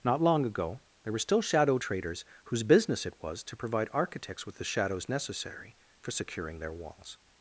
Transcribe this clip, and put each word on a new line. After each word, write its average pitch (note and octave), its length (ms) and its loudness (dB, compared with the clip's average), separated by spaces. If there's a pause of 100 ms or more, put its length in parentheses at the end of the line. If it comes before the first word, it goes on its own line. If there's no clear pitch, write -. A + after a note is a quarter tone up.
Not B2+ 180 2
long E3 240 6
ago G2+ 340 -2 (240)
there A2 100 -4
were A2 60 -2
still G#3+ 220 4
shadow D3 360 4
traders F2 480 -4 (200)
whose A2+ 180 -2
business D3+ 440 6
it A2 140 -6
was D#2+ 240 -6
to - 120 -12
provide A2 360 -2
architects - 540 -4
with - 100 -14
the F2+ 80 -8
shadows G2 460 -2
necessary - 640 -6 (260)
for - 100 -6
securing E2 480 -6
their D#2+ 140 -6
walls. - 440 -14 (240)